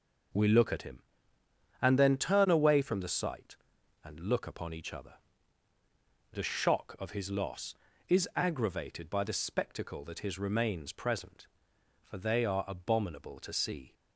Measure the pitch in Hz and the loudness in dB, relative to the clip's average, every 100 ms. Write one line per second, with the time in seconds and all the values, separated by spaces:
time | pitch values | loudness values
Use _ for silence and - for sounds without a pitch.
0 | _ _ _ 101 104 110 117 - - 64 | _ _ _ 2 6 6 6 0 -8 -14
1 | _ _ _ _ _ _ _ _ 131 131 | _ _ _ _ _ _ _ _ 4 6
2 | 139 135 - 202 190 165 151 147 135 104 | 6 4 2 4 6 6 6 4 2 -4
3 | 90 - 82 60 - - _ _ _ _ | -2 -4 -4 -6 -16 -20 _ _ _ _
4 | 76 76 92 120 - - 82 80 - 71 | -16 -8 -2 -2 -2 -8 -8 -8 -8 -10
5 | 65 - _ _ _ _ _ _ _ _ | -14 -20 _ _ _ _ _ _ _ _
6 | _ _ _ 98 - - - 143 - - | _ _ _ -6 -4 0 2 2 -2 -10
7 | 95 104 95 101 80 - - - _ _ | -6 -6 -4 -2 -2 -6 -12 -14 _ _
8 | _ 185 170 - 180 139 107 85 69 - | _ 0 0 -2 -2 0 -2 -2 -8 -10
9 | 80 101 101 - - - - - - 78 | -4 -2 -2 -4 -2 -4 -4 -8 -8 -8
10 | 71 82 101 92 98 107 117 87 71 - | -8 -8 -6 -4 -2 0 0 -2 -8 -6
11 | 123 110 - - - _ _ _ _ _ | -4 -4 -6 -20 -20 _ _ _ _ _
12 | _ 95 104 117 113 95 98 92 - 113 | _ -6 0 0 2 0 -2 -6 0 0
13 | 98 73 - 69 - - - 76 65 _ | 0 -6 -12 -12 -8 -4 -4 -6 -12 _
14 | _ | _